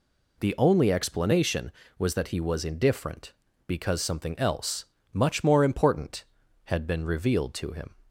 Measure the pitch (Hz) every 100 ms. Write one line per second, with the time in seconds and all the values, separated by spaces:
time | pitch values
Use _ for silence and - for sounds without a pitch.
0 | _ _ _ _ 101 - 151 190 117 90
1 | - 85 87 175 151 78 62 - - _
2 | 92 95 - 90 82 82 80 80 135 -
3 | - - - _ _ _ - 87 - 87
4 | - 80 82 82 123 - - - - _
5 | _ 95 143 - 151 147 139 - 147 -
6 | 73 - _ _ _ _ - 85 80 82
7 | 80 82 117 101 67 - 73 80 - -
8 | _